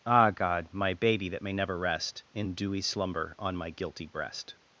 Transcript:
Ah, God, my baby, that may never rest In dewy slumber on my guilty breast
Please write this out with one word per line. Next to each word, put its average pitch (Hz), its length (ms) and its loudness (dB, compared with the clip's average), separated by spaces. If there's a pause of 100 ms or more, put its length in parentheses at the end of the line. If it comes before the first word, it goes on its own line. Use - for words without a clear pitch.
Ah, 117 260 8
God, 87 400 0
my 95 240 0
baby, 104 340 2
that 87 140 -6
may 98 100 -4
never 95 240 0
rest 87 460 -2 (100)
In 104 200 -4
dewy 98 280 -2
slumber 82 560 -4
on 95 180 -4
my 85 140 -4
guilty 80 380 -8
breast - 480 -8 (240)